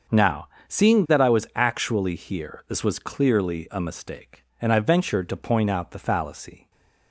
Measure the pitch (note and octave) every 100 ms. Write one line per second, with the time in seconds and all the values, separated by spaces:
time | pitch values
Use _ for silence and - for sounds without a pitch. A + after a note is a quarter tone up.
0 | _ A2 G2 D2 - - _ - G#3+ A3+
1 | D#3 D3 B2+ A#2 - - A#2+ - - A2
2 | F#2+ E2+ - F2+ D2+ - _ G#2+ A2 F#2
3 | - - C#3 A2 F#2 E2+ D#2+ G2+ E2+ -
4 | - - - - _ _ A#2 A2 A2 F3
5 | - G2+ F2 E2 - A2+ G#2 F#2 F2 -
6 | - F#2+ D#2 - - E2+ _ _ _ _
7 | _